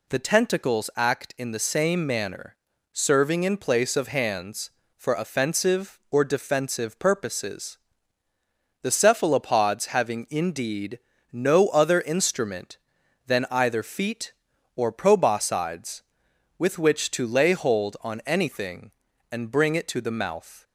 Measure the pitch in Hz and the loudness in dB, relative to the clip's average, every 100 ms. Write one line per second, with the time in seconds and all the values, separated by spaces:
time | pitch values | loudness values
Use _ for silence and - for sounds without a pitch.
0 | _ 131 - 214 240 170 135 113 - - | _ -6 2 2 4 -2 0 -2 -2 -2
1 | 120 135 - - 120 110 - 156 160 175 | 0 -2 -8 -10 -8 -4 -2 0 0 0
2 | 151 117 101 90 - _ _ _ _ - | -2 -2 -4 -8 -16 _ _ _ _ -6
3 | - 139 139 170 185 202 - 120 123 147 | 2 4 4 0 0 -2 2 2 2 -2
4 | 120 143 113 95 92 110 - _ _ _ | -2 -2 -2 -4 -8 -12 -14 _ _ _
5 | - 123 - - 139 160 190 185 196 - | -4 -2 -2 0 0 0 0 0 -4 -18
6 | _ 143 143 139 - 135 135 - 113 - | _ 2 2 -2 -2 -2 -2 -6 -6 0
7 | 190 196 117 - 101 98 - - _ _ | 0 2 -4 -8 -8 -10 -14 -16 _ _
8 | _ _ _ _ _ _ _ _ 131 - | _ _ _ _ _ _ _ _ -4 4
9 | 202 233 175 131 - 117 104 104 - 127 | 4 4 2 0 2 2 2 0 -2 -2
10 | 117 117 - 151 180 139 117 104 101 - | -2 -6 -6 -4 -2 -2 -6 -6 -8 -12
11 | _ _ _ 120 131 165 202 151 156 175 | _ _ _ -4 4 6 6 4 4 2
12 | 143 175 - - 107 90 - - _ _ | 2 -2 -2 -2 -4 -6 -12 -20 _ _
13 | _ _ - 123 123 127 123 113 107 - | _ _ -2 -2 0 0 2 0 -4 -4
14 | 196 226 - _ _ _ _ - 117 - | -4 -4 -12 _ _ _ _ -4 -4 2
15 | 190 208 135 104 - 95 85 85 - - | 4 6 4 2 -2 -2 -4 -8 -14 -16
16 | _ _ _ _ _ _ 180 - 156 151 | _ _ _ _ _ _ -4 2 2 2
17 | - - 120 127 160 185 143 110 104 - | -4 -4 0 4 4 2 2 0 0 -6
18 | 113 110 135 175 156 - 95 90 101 _ | -10 -8 -2 -2 -2 -4 -8 -8 -18 _
19 | _ _ _ 117 113 139 156 165 - 127 | _ _ _ -8 -2 2 2 0 -4 -6
20 | 117 113 95 82 - - _ | -4 -4 -4 -6 -14 -20 _